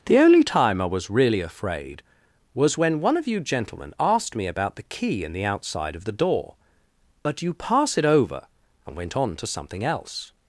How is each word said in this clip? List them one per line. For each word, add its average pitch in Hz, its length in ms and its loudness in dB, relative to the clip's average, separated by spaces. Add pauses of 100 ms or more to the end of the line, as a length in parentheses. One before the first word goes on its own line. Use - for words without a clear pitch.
The 226 120 6
only 339 260 8
time 110 380 2
I 92 40 2
was 90 240 -2
really 110 320 2
afraid 80 600 -8 (520)
was 151 240 2
when 160 240 0
one 247 160 2
of 311 100 -4
you 220 120 -2
gentlemen 117 600 -6
asked 208 360 0
me 98 120 -2
about 95 280 -4
the - 80 -16
key 139 400 -4
in 80 100 -8
the 92 100 -4
outside 85 520 -4
of 87 100 -12
the 107 60 -4
door, 143 440 -2 (680)
but 147 200 -4
you 170 120 -4
pass 269 440 0
it 151 80 2
over 117 360 2 (460)
and - 80 -14
went 87 200 -8
on 123 200 -2
to - 100 -10
something 92 380 -8
else. - 480 -8 (160)